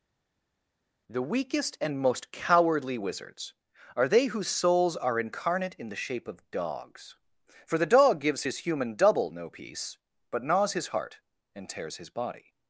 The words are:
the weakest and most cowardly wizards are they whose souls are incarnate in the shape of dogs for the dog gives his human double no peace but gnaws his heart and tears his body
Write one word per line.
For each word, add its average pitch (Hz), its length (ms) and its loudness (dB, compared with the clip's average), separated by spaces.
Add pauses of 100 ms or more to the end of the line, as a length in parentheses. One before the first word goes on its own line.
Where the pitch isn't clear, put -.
(1080)
the 120 140 -2
weakest 262 580 -2
and 147 200 -2
most 127 320 2
cowardly 160 680 2
wizards - 560 -8 (420)
are 127 140 2
they 233 180 6
whose 214 220 -2
souls 175 480 2
are 117 240 0
incarnate 180 540 -2
in 117 160 -10
the 98 100 -8
shape 123 260 -6
of 95 240 -12
dogs 90 680 -6 (500)
for 165 100 -2
the 160 160 2
dog 240 280 6
gives 139 240 0
his 131 160 -4
human 135 360 -4
double 139 380 4
no 85 180 -10
peace - 480 -12 (320)
but 117 140 -4
gnaws 185 300 0
his 165 160 -6
heart - 320 -6 (340)
and 95 120 -12
tears 80 300 -10
his 85 140 -16
body 113 420 -8 (160)